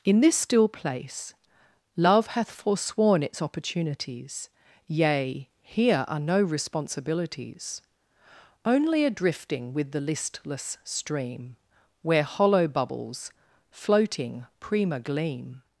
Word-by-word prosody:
In 200 +2 +6
this 320 +6 +8
still 225 -3 +5
place 135 -9 -8 0.6
Love 195 +6 +6
hath 230 -3 -2
forsworn 205 -1 +2
its 140 - -5
opportunities. 150 -5 -5 0.4
Yea, 140 -5 0
here 230 0 +2
are 155 -1 -4
no 180 +6 +3
responsibilities. 160 -2 -4 0.8
Only 300 +6 +4
a 285 - +4
drifting 155 - -3
with 150 -1 -3
the 150 - -3
listless 145 -1 -5
stream 125 -4 -5 0.5
Where 160 -2 +4
hollow 195 +3 +4
bubbles, 130 -3 -5 0.4
floating, 195 - 0
prima 200 -10 -1
gleam. 140 -2 -5
155 Hz, 105 wpm, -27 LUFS, 140-200 Hz, 0.8 s, this